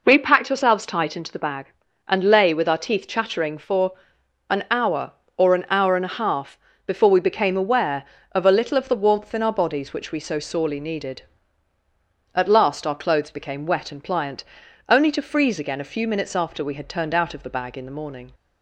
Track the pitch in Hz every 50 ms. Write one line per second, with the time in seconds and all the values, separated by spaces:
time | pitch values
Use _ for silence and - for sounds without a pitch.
0 | _ - 277 285 277 269 285 247 254 - 269 262 277 240 220 202 - - - 170
1 | 160 156 - 175 165 - - - 160 151 139 139 139 _ _ _ _ _ _ _
2 | _ - 196 190 185 202 214 214 202 175 156 156 165 165 160 160 - - 226 190
3 | - - - 226 220 - - 175 160 151 151 151 - - 202 185 185 185 185 _
4 | _ _ _ _ _ _ _ _ _ _ 196 196 - _ 233 247 240 202 165 139
5 | 131 131 _ _ _ _ _ - 185 185 180 180 175 - 190 196 196 185 185 180
6 | 185 180 - - 226 202 156 139 143 - - _ _ _ _ _ _ - 185 -
7 | 220 202 190 180 170 190 - - 214 190 185 190 190 196 254 247 202 151 143 139
8 | - _ _ _ _ _ _ 190 175 190 190 214 240 - 294 262 262 - 247 208
9 | 196 208 208 208 208 - - 220 220 220 214 - 175 160 156 143 143 - - -
10 | - - - 156 - - 160 151 147 - - 170 160 156 147 143 147 160 165 151
11 | 139 131 131 - - _ _ _ _ _ _ _ _ _ _ _ _ _ _ _
12 | _ _ _ _ _ _ _ 175 185 185 208 220 202 147 - - - 160 143 -
13 | - 175 160 151 147 - _ 139 - - 139 143 147 165 180 147 - - 151 143
14 | - - 185 170 147 139 165 190 - _ - - - - - _ _ - 226 269
15 | 302 311 285 294 277 - - 294 285 254 202 156 147 151 135 139 139 - - 226
16 | 226 226 214 202 - - - 185 170 160 - - 147 143 143 147 143 - - 175
17 | 160 156 156 175 170 151 - 135 - 123 - 127 123 123 123 135 127 131 139 151
18 | 156 147 135 123 123 127 _ _ _ _ _ _